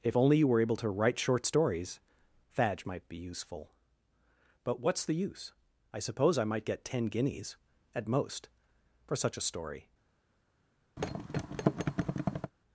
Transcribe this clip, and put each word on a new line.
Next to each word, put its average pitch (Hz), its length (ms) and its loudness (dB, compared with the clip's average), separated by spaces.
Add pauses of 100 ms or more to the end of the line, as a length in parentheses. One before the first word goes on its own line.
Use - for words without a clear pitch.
'If 120 140 2
only 139 220 8
you 156 100 6
were 117 140 6
able 113 160 2
to 113 120 -2
write 107 300 2
short 127 260 2
stories, 101 540 0 (500)
Fadge 104 360 0
might 90 240 -8
be 85 80 -10
useful.' 85 540 -10 (920)
'But 120 160 -2
what's 156 260 -2
the 156 100 0
use? 175 360 -6 (420)
I 110 60 -8
suppose 139 380 2
I 113 80 2
might 110 200 -2
get 101 200 -4
ten 120 220 -2
guineas, 110 500 -2 (380)
at 107 120 -4
most, - 420 -2 (560)
for - 120 -2
such - 200 -2
a 104 40 -8
story. 76 480 -6 (2750)